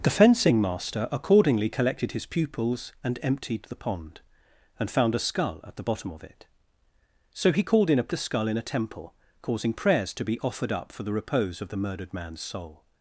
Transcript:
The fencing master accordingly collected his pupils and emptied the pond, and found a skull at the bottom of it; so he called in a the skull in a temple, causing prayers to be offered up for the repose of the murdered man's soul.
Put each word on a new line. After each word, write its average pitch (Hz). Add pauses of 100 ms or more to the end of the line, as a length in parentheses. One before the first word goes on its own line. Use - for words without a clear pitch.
The 156
fencing 202
master 101
accordingly 131
collected 123
his 110
pupils 123 (120)
and 123
emptied 131
the -
pond, 85 (580)
and 110
found 117
a 120
skull 104
at -
the 101
bottom 107
of 80
it; - (880)
so -
he 160
called 202
in 135
a 117
the 175
skull 110
in 110
a 113
temple, 110 (300)
causing 113
prayers 143
to 107
be 110
offered 120
up 92
for -
the 104
repose 107
of 95
the 101
murdered 95
man's 82
soul. 82 (180)